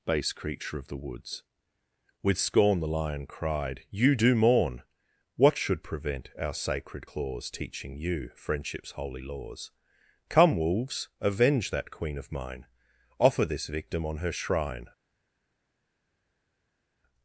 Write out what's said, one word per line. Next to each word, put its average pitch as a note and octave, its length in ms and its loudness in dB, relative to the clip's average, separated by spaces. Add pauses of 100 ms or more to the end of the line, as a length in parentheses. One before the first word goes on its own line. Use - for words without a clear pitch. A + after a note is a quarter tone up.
"Base D#2 280 0
creature - 460 -6
of C#2 80 -12
the C#2+ 100 -8
woods!" C2 460 -10 (800)
with G2 160 2
scorn G#2 400 4
The D#2+ 80 0
Lion D2+ 400 0
cried, D2 640 -4
"you B2 240 4
do A#2+ 200 6
mourn! A2 460 4 (540)
What C#3+ 220 8
should - 260 -2
prevent D2 540 -6
our D2+ 160 -2
sacred - 560 -6
claws C2 460 -6
Teaching - 460 -10
you D#2 380 -4
friendship's - 580 -6
holy C2 300 -6
laws? C2 480 -10 (580)
Come, D#3+ 280 6
Wolves, F2+ 520 0 (120)
avenge A2 500 2
that C#2+ 200 -4
Queen D2 280 -6
of - 140 -10
mine: B1+ 340 -8 (520)
Offer B2 260 6
this D2+ 220 -4
victim D#2 380 -4
on D#2 140 -4
her E2+ 140 -2
shrine!" C#2+ 540 -2 (2500)